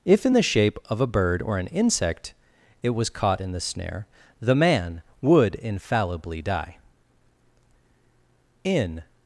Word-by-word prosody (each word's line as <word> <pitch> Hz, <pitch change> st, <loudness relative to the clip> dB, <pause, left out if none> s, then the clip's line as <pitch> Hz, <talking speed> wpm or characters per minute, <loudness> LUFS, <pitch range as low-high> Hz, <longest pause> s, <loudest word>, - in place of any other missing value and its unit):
If 200 Hz, +5 st, +5 dB
in 260 Hz, -1 st, +5 dB
the 240 Hz, -3 st, +6 dB
shape 105 Hz, -3 st, +3 dB
of 110 Hz, +3 st, -3 dB
a 135 Hz, -, +3 dB
bird 90 Hz, -7 st, 0 dB
or 105 Hz, -4 st, -3 dB
an 90 Hz, -, -5 dB
insect 200 Hz, -, 0 dB, 0.5 s
it 120 Hz, -, 0 dB
was 115 Hz, -1 st, -1 dB
caught 95 Hz, -3 st, -1 dB
in 95 Hz, -1 st, -7 dB
the 90 Hz, -, -7 dB
snare, -, -, -6 dB, 0.3 s
the 130 Hz, +3 st, +3 dB
man 120 Hz, -, +2 dB, 0.2 s
would 150 Hz, -, +6 dB
infallibly 90 Hz, -7 st, -4 dB
die. -, -, -5 dB, 1.9 s
In 85 Hz, -, -2 dB
110 Hz, 145 wpm, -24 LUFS, 90-140 Hz, 1.9 s, the